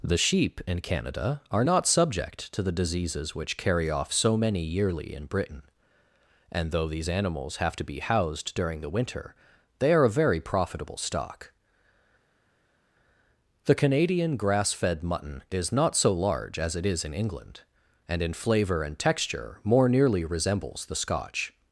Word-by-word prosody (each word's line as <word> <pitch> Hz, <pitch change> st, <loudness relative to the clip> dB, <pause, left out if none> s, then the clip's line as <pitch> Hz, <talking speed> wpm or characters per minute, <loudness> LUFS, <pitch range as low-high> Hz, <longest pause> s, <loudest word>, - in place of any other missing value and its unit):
The 85 Hz, -, +2 dB
sheep 185 Hz, -, +3 dB
in 90 Hz, -1 st, -3 dB
Canada 90 Hz, -, -3 dB
are -, -, +3 dB
not 180 Hz, +1 st, +4 dB
subject 170 Hz, -6 st, +2 dB
to 105 Hz, -, -3 dB
the 95 Hz, -, -1 dB
diseases 85 Hz, -4 st, -3 dB
which -, -, -4 dB
carry 80 Hz, -2 st, +1 dB
off 75 Hz, -, -3 dB
so 110 Hz, -1 st, +4 dB
many 110 Hz, -6 st, +1 dB
yearly 85 Hz, 0 st, -2 dB
in 75 Hz, -, -11 dB
Britain; -, -, -5 dB, 0.9 s
and 80 Hz, -2 st, -2 dB
though 80 Hz, -1 st, 0 dB
these 80 Hz, +2 st, -5 dB
animals 90 Hz, -2 st, -2 dB
have -, -, -1 dB
to -, -, -6 dB
be 70 Hz, -1 st, -9 dB
housed 85 Hz, -4 st, -1 dB
during 80 Hz, -4 st, -2 dB
the 75 Hz, -, -8 dB
winter, 120 Hz, +10 st, -4 dB, 0.4 s
they -, -, +5 dB
are 155 Hz, -5 st, +7 dB
a -, -, +7 dB
very 110 Hz, -, +3 dB
profitable 80 Hz, -, -3 dB
stock. -, -, -5 dB, 2.1 s
The 145 Hz, -, +7 dB
Canadian 160 Hz, +3 st, +3 dB
grass 100 Hz, -2 st, +2 dB
fed 85 Hz, -4 st, -1 dB
mutton 75 Hz, -6 st, -6 dB
is 90 Hz, -3 st, -2 dB
not -, -, +3 dB
so -, -, +6 dB
large -, -, -2 dB
as 85 Hz, +2 st, -2 dB
it 85 Hz, -, -4 dB
is 90 Hz, -4 st, 0 dB
in 75 Hz, -, -8 dB
England, 105 Hz, +3 st, -6 dB, 0.5 s
and 85 Hz, 0 st, -2 dB
in 85 Hz, -1 st, -1 dB
flavour 100 Hz, -4 st, +1 dB
and 75 Hz, +1 st, -9 dB
texture -, -, -1 dB
more 125 Hz, +4 st, +6 dB
nearly 125 Hz, -8 st, +4 dB
resembles 85 Hz, +3 st, -2 dB
the -, -, -8 dB
Scotch. -, -, -2 dB
90 Hz, 165 wpm, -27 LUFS, 80-115 Hz, 2.1 s, are